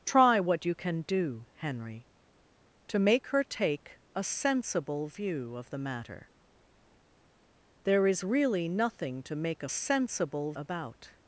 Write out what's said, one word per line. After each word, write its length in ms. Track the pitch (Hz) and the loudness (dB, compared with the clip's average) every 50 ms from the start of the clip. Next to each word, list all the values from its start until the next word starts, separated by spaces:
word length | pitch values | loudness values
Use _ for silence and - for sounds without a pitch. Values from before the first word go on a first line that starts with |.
| _ | _
Try 340 | - - 269 254 247 233 208 | 4 6 8 8 8 6 4
what 260 | 185 175 175 160 - | 4 2 0 2 0
you 100 | 175 170 | -2 -4
can 280 | - - 180 165 165 156 | -2 -2 -2 -2 -2 -2
do, 420 | - 190 190 180 147 120 113 117 _ _ | 0 0 0 0 0 -2 -6 -10 _ _
Henry, 520 | - - 151 131 117 113 113 110 117 120 _ _ _ _ _ _ _ _ _ _ _ _ _ _ _ _ | -6 -6 -4 -4 -4 -6 -8 -10 -12 -14 _ _ _ _ _ _ _ _ _ _ _ _ _ _ _ _
to 120 | - - 202 | -2 2 4
make 280 | 196 196 226 269 - | 6 6 6 4 2
her 160 | - - 277 277 | 2 0 0 0
take 560 | _ - - 220 160 147 143 _ - - _ _ _ _ | _ -2 0 0 0 0 -2 _ -20 -20 _ _ _ _
a 80 | 190 196 | -6 -4
sensible 840 | - - - - 277 269 254 233 - - 175 139 - 147 147 151 | -4 -6 -2 0 0 0 0 -2 -2 -4 -4 -2 -2 -4 -4 -4
view 480 | 151 - - 208 196 170 143 123 117 120 | -6 -8 -6 -4 -4 -4 -4 -4 -6 -8
of 140 | 120 123 - | -10 -10 -8
the 80 | - | -8
matter. 540 | 139 139 135 127 120 110 - 92 - - _ _ _ _ _ _ _ _ _ _ _ _ _ _ _ _ _ _ _ _ _ _ _ _ _ _ _ _ _ _ _ _ | -6 -6 -6 -6 -6 -8 -12 -14 -16 -16 _ _ _ _ _ _ _ _ _ _ _ _ _ _ _ _ _ _ _ _ _ _ _ _ _ _ _ _ _ _ _ _
There 220 | 196 196 202 196 | 4 4 6 6
is 180 | 196 190 175 190 | 4 2 2 0
really 440 | 185 233 285 285 262 214 175 170 | 0 2 2 2 2 2 0 0
nothing 560 | 165 180 202 226 233 - - 170 135 127 131 131 | 0 0 0 0 0 -2 -4 -6 -6 -6 -8 -8
to 120 | - 156 | -6 -4
make 280 | 151 160 165 160 _ - | -4 -2 -4 -4 _ -6
a 60 | 135 | -8
sensible 840 | - - - - 277 269 262 233 - - 180 143 147 147 147 151 151 | -6 -8 -2 0 0 0 0 -2 -2 -4 -4 -2 -2 -6 -4 -6 -6
about. 600 | 147 147 - 180 170 151 117 113 _ - - - _ _ | -8 -8 -8 -8 -8 -8 -10 -12 _ -20 -20 -20 _ _